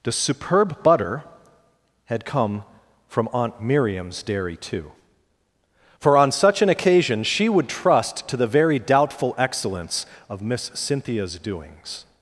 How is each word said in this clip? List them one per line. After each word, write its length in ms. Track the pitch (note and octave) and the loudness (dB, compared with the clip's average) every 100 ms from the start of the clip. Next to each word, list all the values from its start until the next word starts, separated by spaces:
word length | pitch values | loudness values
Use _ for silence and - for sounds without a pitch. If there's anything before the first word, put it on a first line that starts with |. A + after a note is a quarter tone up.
The 80 | - | -4
superb 680 | - - - - F#3 G#3 D3 | -4 -4 -4 0 2 2 2
butter 400 | D#3 E3+ F2 C3 - - _ _ _ _ _ _ | 2 4 0 -6 -12 -20 _ _ _ _ _ _
had 200 | _ A#2 | _ -6
come 400 | - C#3+ G#2+ G#2 - - _ _ _ | -2 -2 0 -2 -10 -20 _ _ _
from 200 | - A2+ | -2 -2
aunt 300 | B2 A#2 - | -2 -4 -4
Miriam's 600 | A2+ C#3+ A#2 F#2 F2+ F2 | -2 0 0 -4 -8 -10
dairy 340 | - G2+ F2+ E2 | -6 -4 -4 -8
too, 360 | - G2 D2+ _ _ _ _ _ _ _ _ _ _ _ | -8 -8 -10 _ _ _ _ _ _ _ _ _ _ _
for 180 | D3+ C#3+ | 4 6
on 140 | C#3 | 4
such 320 | - G3 G3+ | 4 2 4
an 80 | G3+ | 2
occasion 540 | E3 F#3+ F3+ C#3+ A2 | 2 4 4 2 -2
she 240 | G#2+ - A3 | -2 -2 0
would 200 | G3 B2+ | 0 -2
trust 600 | - F3+ C3+ - - - | -2 2 4 2 -10 -8
to 80 | B2 | -2
the 100 | A#2 | 2
very 320 | C#3 D#3+ C#3+ | 4 4 0
doubtful 560 | G#2+ C3+ D3 - B2+ A#2+ | 2 2 2 -2 -4 0
excellence 680 | B2+ - G#2 F#2 E2+ - - - - | -2 -2 -6 -6 -8 -10 -10 -20 -14
of 140 | G2+ | -10
Miss 280 | G#2+ B2 - | -6 -6 -6
Cynthia's 640 | - - C#3 C3 A2+ F#2 E2+ | -10 -4 -4 -4 -4 -6 -8
doings. 680 | A2 F2+ D2 D#2 - - - _ | -8 -8 -12 -20 -16 -18 -18 _